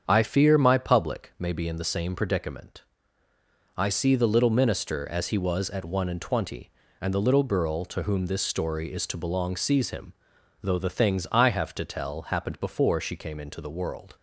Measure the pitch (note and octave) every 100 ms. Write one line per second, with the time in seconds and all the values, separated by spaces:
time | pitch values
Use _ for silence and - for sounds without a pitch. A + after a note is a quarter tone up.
0 | - G#2 A2+ C#3 D3+ D3+ B2+ C3 - A#2+
1 | D#2+ - - _ F2 E2 E2 E2 E2 F#2
2 | F2 F2+ G2 F#2+ F2+ C2 - - _ _
3 | _ _ _ _ _ _ _ - G2+ -
4 | C3+ B2+ A2+ A2+ A#2+ A2+ B2+ G2 - D2
5 | C#2+ F2 - G#2 F2+ F2 F#2+ G2 E2+ F#2+
6 | F#2 F2 - A#2+ G2+ B1 - _ _ _
7 | F#2+ F#2+ A2 C#3 C#3 G2 D#2+ D#2+ F#2 -
8 | E2+ G2 F2+ F#2+ - - E2 D#2+ D#2+ F2
9 | - E2+ E2+ F#2 F2+ F#2 - C#3+ A#2+ D2+
10 | E2 - _ _ _ _ G2 F2+ F2+ -
11 | A2 F#2+ E2+ A#2 B2 F#2 E2 - E2 -
12 | C#2 D#2 - F2+ - D#2+ - - B2+ E2
13 | - - E2 D2+ D2+ - D2 E2 F2 -
14 | - -